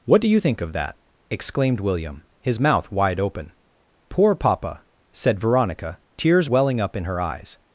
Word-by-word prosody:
"What - - +6
do 230 - +1
you 215 0 +5
think 165 - 0
of 80 -2 -6
that?" - - -5 0.3
exclaimed 130 -5 +2
William, 80 -6 -5 0.2
his 125 -2 -1
mouth 150 -4 +2
wide 100 -2 0
open. 100 0 -5 0.6
"Poor 205 +2 +4
papa!" - - -2 0.3
said 95 - +2
Veronica, 110 -8 -1 0.2
tears 170 -1 +3
welling 130 -1 +2
up 100 -2 -4
in 95 - -5
her 90 0 -5
eyes. 85 -3 -4
110 Hz, 170 wpm, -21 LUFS, 95-140 Hz, 0.6 s, What